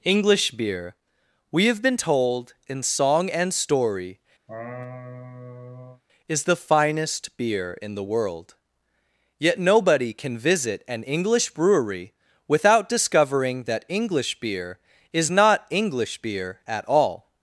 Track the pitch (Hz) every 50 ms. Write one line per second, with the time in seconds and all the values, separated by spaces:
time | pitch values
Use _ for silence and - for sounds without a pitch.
0 | _ 175 196 208 196 208 202 202 - - 120 110 113 104 95 90 87 87 _ _
1 | _ _ _ _ _ _ _ _ _ _ - 165 202 233 240 208 226 262 254 -
2 | - 170 147 135 127 123 123 123 123 - _ _ _ - 135 135 123 - - -
3 | 139 135 147 165 185 190 - 170 180 185 185 - - - 147 135 123 110 101 95
4 | 92 92 92 _ _ _ _ _ _ _ 110 113 117 120 123 123 123 127 127 127
5 | 127 127 123 123 123 127 123 123 123 123 123 123 123 123 127 127 127 127 127 _
6 | _ _ _ _ _ - 160 151 - - 175 - - - 156 151 151 151 151 156
7 | 156 156 - - - - _ - 123 117 104 98 90 90 87 - - 104 104 101
8 | 98 98 107 117 110 95 85 82 95 - _ _ _ _ _ _ _ _ _ _
9 | _ _ _ _ _ _ _ _ 143 170 170 - 180 180 208 226 196 185 151 135
10 | 123 117 107 - - 139 120 113 117 156 190 165 127 113 98 - _ - 123 113
11 | 113 131 143 165 180 214 233 240 - - _ 151 160 196 208 151 120 104 95 90
12 | 90 104 _ _ _ _ _ _ _ - 147 156 - 202 220 226 196 - 233 233
13 | - - - 160 147 135 139 135 131 127 127 127 120 120 113 104 - - 170 208
14 | 233 220 180 139 117 - - _ 120 110 98 92 90 87 92 _ _ _ _ _
15 | _ _ - 165 165 151 180 196 208 220 202 - - _ 160 190 220 208 143 123
16 | 110 - - - - 113 101 98 92 92 95 _ _ - 113 104 - - 135 151
17 | 139 98 87 - _ _ _ _